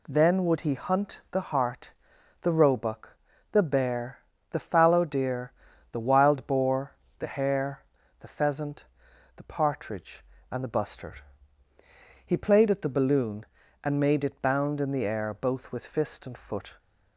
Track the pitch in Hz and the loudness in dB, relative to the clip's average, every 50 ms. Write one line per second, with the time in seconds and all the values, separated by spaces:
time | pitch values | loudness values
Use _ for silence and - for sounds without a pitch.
0 | _ - 131 151 156 170 185 190 180 170 165 156 - 156 135 - - - 185 190 | _ -2 2 4 4 4 4 2 2 0 0 0 0 -4 -4 -4 -2 -2 -2 -2
1 | 202 - - - _ _ - 190 - - - 139 127 123 123 _ - - _ _ | -2 -6 -10 -14 _ _ -6 -6 -6 -2 -2 0 0 0 -4 _ -18 -20 _ _
2 | _ _ _ _ _ _ _ _ - 175 165 160 156 139 131 113 - 110 110 _ | _ _ _ _ _ _ _ _ -2 0 4 6 6 6 4 2 -2 -4 -6 _
3 | - - _ _ _ _ _ _ _ _ - 214 185 143 135 135 131 127 123 120 | -16 -20 _ _ _ _ _ _ _ _ 2 2 2 4 0 0 0 0 -2 -4
4 | 120 120 123 - _ _ _ _ _ _ - 160 - - - 165 165 165 170 175 | -6 -8 -12 -18 _ _ _ _ _ _ -6 -6 -6 2 4 6 6 6 6 4
5 | 175 147 - 139 131 131 127 123 123 127 _ _ - - - _ _ _ - 120 | 2 0 -2 -2 -2 0 -2 -4 -6 -10 _ _ -20 -20 -20 _ _ _ -8 -6
6 | 113 123 135 135 139 147 147 135 - - 135 135 131 131 131 131 139 139 _ _ | 0 4 4 6 6 6 4 2 -2 -2 0 0 2 0 0 -2 -4 -8 _ _
7 | _ _ _ _ - 156 - 139 135 139 139 135 135 139 139 - _ _ _ _ | _ _ _ _ -10 -8 -4 -4 -2 0 0 -2 -2 -4 -8 -12 _ _ _ _
8 | _ _ _ _ - - - - 147 147 139 143 151 147 147 - - _ _ _ | _ _ _ _ -20 -20 -4 -2 -2 -2 0 -2 -6 -8 -8 -12 -18 _ _ _
9 | _ - - - - _ _ - - - - - 156 147 139 - - - 107 90 | _ -20 -20 -20 -20 _ _ -20 -20 -12 -2 0 0 0 0 -4 -8 -10 -10 -10
10 | _ - - - - - - - - _ - 131 131 117 - 113 104 - - - | _ -14 -20 -20 -20 -20 -20 -20 -12 _ -6 -6 -6 -2 -2 -2 -2 -2 -8 -10
11 | - 101 - - - - - _ - _ _ _ _ _ _ - _ - - - | -12 -14 -14 -16 -20 -20 -20 _ -20 _ _ _ _ _ _ -20 _ -20 -20 -20
12 | - - - - _ - 175 165 - - 202 208 226 208 196 - - 143 123 139 | -20 -20 -20 -20 _ -4 -4 -2 2 4 6 6 6 4 2 -2 -2 -4 0 0
13 | 131 131 143 139 123 110 104 104 101 _ _ _ _ _ _ _ - 143 143 143 | 2 2 2 2 0 -2 -6 -8 -12 _ _ _ _ _ _ _ -4 -2 0 2
14 | 143 143 151 143 139 135 - _ - 131 135 139 143 147 147 143 143 135 139 135 | 2 2 2 2 0 -4 -6 _ -2 0 0 0 0 -2 -2 -2 -2 -2 -2 -2
15 | 113 101 110 110 107 107 104 - - 127 131 127 - - - - - - - 156 | -2 -2 -2 -2 -4 -6 -6 -4 -2 -2 -2 -4 -8 -10 -10 -10 -10 -6 -4 -4
16 | 151 - - - - 131 123 - - - - 101 - - - _ _ _ _ _ | -2 -2 -4 -6 -8 -12 -14 -16 -10 -8 -8 -8 -8 -12 -20 _ _ _ _ _
17 | _ _ _ | _ _ _